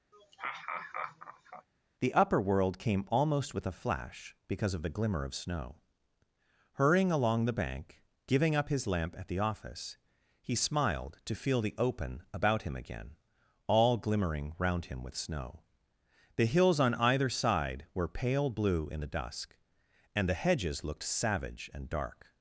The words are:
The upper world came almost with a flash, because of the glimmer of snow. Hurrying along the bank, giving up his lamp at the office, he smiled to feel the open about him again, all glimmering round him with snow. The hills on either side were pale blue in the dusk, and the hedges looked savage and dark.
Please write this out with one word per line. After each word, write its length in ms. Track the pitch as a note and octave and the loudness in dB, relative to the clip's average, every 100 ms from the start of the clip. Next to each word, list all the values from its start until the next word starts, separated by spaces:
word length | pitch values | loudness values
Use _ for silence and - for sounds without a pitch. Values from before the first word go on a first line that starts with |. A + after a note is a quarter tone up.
| _ - - - - - - E2+ - - - - - - - - _ _ _ _ | _ -20 -20 -12 -10 -8 -8 -8 -8 -8 -10 -12 -20 -20 -20 -20 _ _ _ _
The 140 | B2 | 0
upper 260 | - F#3+ D#3 | 4 4 2
world 380 | G2 G2 F#2+ F#2 | 4 4 4 2
came 280 | A#2 G2 G2+ | 0 0 2
almost 460 | A#2 D3+ C#3+ C3+ | 2 2 0 -2
with 120 | A2 G2 | -4 -6
a 60 | |
flash, 640 | F2 B2 D2 A#1 - - - - | -4 -4 -4 -6 -14 -18 -20 -8
because 260 | G2 G#2+ | -2 0
of 100 | F2+ | 0
the 60 | E2 | -4
glimmer 360 | D#2 A2 E2+ | -2 -2 0
of 100 | C2+ | -4
snow. 420 | - - F2 B1 - _ _ _ _ _ _ _ _ _ | -6 -6 -6 -6 -14 _ _ _ _ _ _ _ _ _
Hurrying 360 | - C#3 F3+ F#3+ | 2 6 6 4
along 360 | D#3 A#2 A#2 A#2 | 4 4 4 2
the 120 | A2 | 0
bank, 440 | C#2+ C2 - - _ _ - | -2 -4 -10 -20 _ _ 0
giving 260 | C3 D#3+ | 2 4
up 160 | D3+ D3 | 2 0
his 160 | C#3+ | -2
lamp 320 | A2 F2+ E2 - | 0 0 -2 -6
at 120 | F2 | -6
the 100 | F2+ | -2
office, 580 | G#2+ G#2 A#1 - - - _ _ _ _ | -2 -2 -10 -12 -14 -16 _ _ _ _
he 120 | - | -4
smiled 680 | B2 - D3+ B2+ C#2 B1+ - | -2 0 0 0 0 -6 -12
to 120 | - A2 | -8 -4
feel 240 | C#3 B2+ | 0 2
the 120 | G#2+ - | 0 0
open 440 | B2 - C2 B1+ - | -2 0 -6 -8 -10
about 300 | - G#2 A2 | 0 0 2
him 120 | - | -2
again, 360 | C2 B1 A1+ A1+ - _ _ _ _ - | -8 -8 -12 -12 -18 _ _ _ _ 2
all 280 | A2 A#2+ A#2 | 4 4 2
glimmering 580 | G#2+ G#2+ F2+ D2+ D2 D#2+ | 0 0 0 -2 -6 -2
round 280 | F2+ F2 - | 0 0 -4
him 160 | C2 | -8
with 120 | B1 | -8
snow. 460 | - - D#2 B1 - _ _ _ _ _ _ _ | -10 -6 -6 -8 -14 _ _ _ _ _ _ _
The 120 | - A2+ | 0 2
hills 340 | D#3+ F#3 D3+ | 6 6 6
on 140 | B2+ | 4
either 340 | - A#2+ C3 C3+ | 4 2 4 0
side 560 | - A#2+ F#2 C#2 C2 - | 0 2 2 0 -4 -6
were 140 | F#2+ E2+ | -4 -2
pale 400 | - B2 C#3 C#3+ | -2 0 0 0
blue 400 | G#2+ G#2 E2+ D2+ | 2 2 2 0
in 140 | D2+ | -6
the 60 | D2 | -6
dusk, 520 | D#2+ A#1 - - _ _ _ _ _ _ G#2+ | -6 -6 -10 -14 _ _ _ _ _ _ 0
and 100 | F#2 | 0
the 140 | F2+ | 2
hedges 420 | F3 D#3 F2 C#2 | 2 2 0 -4
looked 200 | D2+ D2+ | -6 -6
savage 680 | - - A2+ F#2+ B1+ A#1 - | -6 -2 0 0 -4 -10 -12
and 160 | C#2+ C2 | -10 -4
dark. 380 | D#2 A#1+ - - _ | -4 -4 -8 -20 _